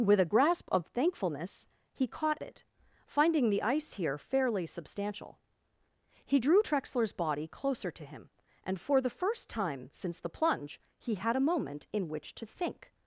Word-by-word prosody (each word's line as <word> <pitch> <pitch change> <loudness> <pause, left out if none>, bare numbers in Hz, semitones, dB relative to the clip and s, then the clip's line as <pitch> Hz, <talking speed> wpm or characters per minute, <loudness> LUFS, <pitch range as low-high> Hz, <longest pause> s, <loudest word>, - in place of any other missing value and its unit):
With 205 -2 +6
a 185 - +6
grasp 275 - +4
of 180 -3 +2
thankfulness, 195 - 0 0.3
he 260 - 0
caught 305 +5 -1
it, - - -12 0.4
finding 295 -6 +4
the 200 - +2
ice 295 +7 +1
here 160 -7 -2
fairly 240 - 0
substantial. 200 +6 -5 0.9
He 280 - +4
drew 325 - +6
Trexler's 260 - +1
body 155 -2 -2
closer 275 - -2
to - - -13
him, - - -15 0.3
and 190 -1 -3
for 270 +7 +3
the 255 - 0
first 400 - -2
time 155 - -3
since 175 +2 -1
the 170 - -5
plunge 225 - -1 0.2
he 230 - -3
had 230 +5 0
a 270 +3 +3
moment 150 - -2
in 200 -4 -1
which 155 -1 -7
to 230 - -7
think. 345 - -6
225 Hz, 170 wpm, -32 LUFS, 175-280 Hz, 0.9 s, With